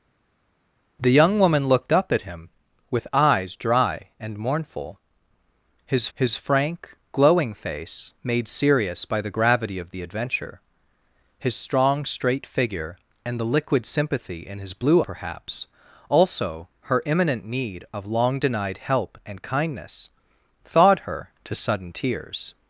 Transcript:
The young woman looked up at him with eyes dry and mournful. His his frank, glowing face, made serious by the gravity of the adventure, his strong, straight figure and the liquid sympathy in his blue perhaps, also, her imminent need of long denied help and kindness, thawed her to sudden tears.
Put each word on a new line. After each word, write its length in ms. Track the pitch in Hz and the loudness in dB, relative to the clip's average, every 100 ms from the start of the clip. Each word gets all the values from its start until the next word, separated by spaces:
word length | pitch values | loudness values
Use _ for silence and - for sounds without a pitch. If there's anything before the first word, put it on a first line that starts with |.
| _ _ _ _ _ _ _ _ _ _ | _ _ _ _ _ _ _ _ _ _
The 100 | 127 | 4
young 260 | 135 170 214 | 6 6 4
woman 280 | 185 151 135 | 4 4 4
looked 260 | 127 - | 2 4
up 200 | 170 - | 0 2
at 100 | 120 | -2
him 280 | 90 85 82 _ _ _ _ | -2 -14 -18 _ _ _ _
with 160 | 120 - | -4 0
eyes 460 | 135 147 110 92 - | 2 4 2 -2 -4
dry 540 | 113 120 113 78 - _ | 0 2 2 -2 -12 _
and 180 | 110 104 | -10 -6
mournful. 640 | 113 151 156 - 73 98 _ _ _ _ _ _ _ _ _ | -4 -4 -4 -10 -10 -14 _ _ _ _ _ _ _ _ _
His 220 | 131 - | 0 0
his 220 | - 127 - | 0 -2 -2
frank, 600 | - 135 147 170 - - _ | 0 0 0 -6 -16 -20 _
glowing 400 | - 143 175 131 | 2 4 4 0
face, 600 | 101 90 76 82 - - _ | -6 -8 -8 -6 -6 -8 _
made 240 | 123 120 117 | -4 -2 2
serious 560 | - 143 139 95 87 | 2 4 4 0 -4
by 160 | - 107 | -4 -4
the 100 | 101 | -4
gravity 480 | 107 117 123 107 95 | 0 2 2 0 -6
of 120 | 85 | -8
the 100 | 92 | -8
adventure, 600 | 87 101 123 - - - _ _ _ _ _ _ _ _ | -8 -6 -6 -6 -8 -16 _ _ _ _ _ _ _ _
his 160 | 127 | -4
strong, 520 | - - 135 135 143 139 | -2 -2 2 2 0 -2
straight 400 | - 127 135 - | -2 0 -2 -4
figure 520 | - 123 92 80 87 _ _ 120 | -4 -2 -4 -8 -12 _ _ -8
and 120 | 120 | -4
the 80 | 113 | 0
liquid 380 | 143 - 135 | 0 2 0
sympathy 600 | - - 151 - - 85 85 | 2 0 0 -4 -6 -12 -10
in 120 | 101 | -10
his 140 | 98 | -10
blue 300 | 92 131 170 | -2 2 4
perhaps, 680 | 113 90 90 82 - - - _ _ _ _ | 2 -6 -10 -10 -8 -10 -10 _ _ _ _
also, 580 | 147 185 - 95 80 85 _ | 4 4 2 -4 -6 -14 _
her 220 | - 127 | -2 -2
imminent 400 | 147 160 175 120 | 0 0 0 -2
need 400 | 107 127 120 90 - | -6 -6 -6 -10 -10
of 120 | 104 | -12
long 320 | 98 113 123 135 | -4 0 0 0
denied 420 | 139 113 98 95 | -2 -2 -4 -8
help 380 | - 131 95 - | -2 -2 -2 -12
and 160 | - 98 | -16 -14
kindness, 680 | - 135 165 113 - - - _ _ _ _ _ | -4 -4 -2 -6 -8 -8 -8 _ _ _ _ _
thawed 360 | - 165 190 190 | 0 6 6 6
her 300 | - 76 85 _ | -2 -10 -10 _
to 100 | - | 0
sudden 380 | - - 104 90 | 4 4 2 -4
tears. 600 | - 131 92 - - - _ | -4 -4 -4 -6 -8 -10 _